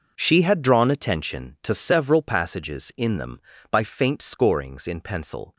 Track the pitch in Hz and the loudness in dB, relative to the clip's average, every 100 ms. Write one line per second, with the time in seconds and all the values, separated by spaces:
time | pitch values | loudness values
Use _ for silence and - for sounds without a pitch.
0 | _ - - 165 175 196 127 117 123 147 | _ -6 2 4 4 2 4 4 4 0
1 | - 85 - 67 64 - - 107 - 170 | -2 -4 -4 -10 -12 -12 -4 -2 2 0
2 | 139 160 - 92 85 92 76 69 - - | 4 2 2 -2 -2 -6 -8 -8 -8 -4
3 | 117 95 62 60 _ - _ 110 110 - | -2 -2 -6 -12 _ -20 _ -2 -2 -2
4 | 131 143 - - 117 78 67 65 - 85 | -2 0 -8 2 2 2 -4 -8 -6 -8
5 | - 90 78 62 52 | -8 -8 -8 -10 -12